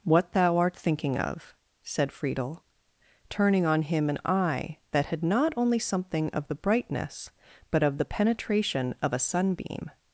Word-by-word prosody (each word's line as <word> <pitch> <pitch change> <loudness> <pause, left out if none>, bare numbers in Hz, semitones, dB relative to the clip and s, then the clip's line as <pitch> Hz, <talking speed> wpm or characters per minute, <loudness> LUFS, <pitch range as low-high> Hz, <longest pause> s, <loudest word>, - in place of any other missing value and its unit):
"What 170 0 +4
thou 180 -3 +4
art 180 +1 +3
thinking 150 -5 -1
of," - - -5 0.3
said 140 -1 -1
Friedel, 135 +2 -4 0.7
turning 200 -3 +3
on 155 0 +3
him 155 -1 0
an 145 - -1
eye 175 -3 0
that 145 0 +2
had 165 0 -4
not 245 - +3
only 240 -1 +2
something 185 -7 -1
of 150 -1 -5
the 150 - -3
brightness 210 - -2 0.4
but 160 -1 +2
of 145 -1 +2
the - - 0
penetration 210 - 0
of - - 0
a - - +1
sunbeam. 180 +6 -1
170 Hz, 160 wpm, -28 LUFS, 150-195 Hz, 0.7 s, What